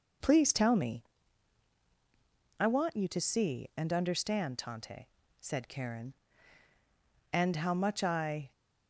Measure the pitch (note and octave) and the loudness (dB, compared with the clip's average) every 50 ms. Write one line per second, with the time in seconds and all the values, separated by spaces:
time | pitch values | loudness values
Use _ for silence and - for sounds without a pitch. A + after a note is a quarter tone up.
0 | _ _ _ _ - - D4 E4 D4 - - - G#3+ A3+ B3 F#3+ C3+ A#2 A2+ A#2+ | _ _ _ _ 4 6 6 6 6 4 4 4 4 4 4 2 2 -2 -4 -8
1 | _ _ _ _ _ _ _ _ _ _ _ _ _ _ _ _ _ _ _ _ | _ _ _ _ _ _ _ _ _ _ _ _ _ _ _ _ _ _ _ _
2 | _ _ _ _ _ _ _ _ _ _ _ - F#3+ A3+ A#3 C4+ D#4+ E4 - G#3+ | _ _ _ _ _ _ _ _ _ _ _ 0 0 2 4 2 2 0 0 -2
3 | G3 F3 - F3+ - - - A3+ A3 E3+ B2+ A#2 - - _ - D#3+ D#3+ E3+ F3 | -2 -2 -2 -2 -4 0 0 0 0 0 -2 -4 -8 -10 _ -4 -2 0 0 0
4 | F3+ F3 F3 - - - G#3+ G#3+ F3+ C3+ B2+ - - A#2+ A#2 A2+ - - G#2 - | 0 0 -2 -2 -2 -2 -2 -2 -2 -4 -6 -8 -10 -10 -12 -12 -12 -14 -14 -16
5 | - _ _ _ _ _ _ _ - - D3+ C3+ A#2+ _ - C#3 B2+ A#2+ A#2 A2+ | -16 _ _ _ _ _ _ _ -8 -6 -6 -6 -6 _ -8 -6 -6 -6 -6 -8
6 | A#2 C3 - _ _ _ _ _ - - - - _ _ _ _ _ _ _ _ | -8 -10 -12 _ _ _ _ _ -20 -20 -20 -20 _ _ _ _ _ _ _ _
7 | _ _ _ _ _ _ - F3 F3+ F3+ F3 D3+ D#3+ F3+ F3+ F3+ G3 G#3 G3+ - | _ _ _ _ _ _ 0 2 2 2 2 0 0 0 0 0 0 0 0 0
8 | G3+ F3+ E3+ E3 D#3+ D#3 D3+ D3+ C#3+ C3 _ _ _ _ _ _ _ | 0 0 0 0 -2 -2 -4 -6 -8 -12 _ _ _ _ _ _ _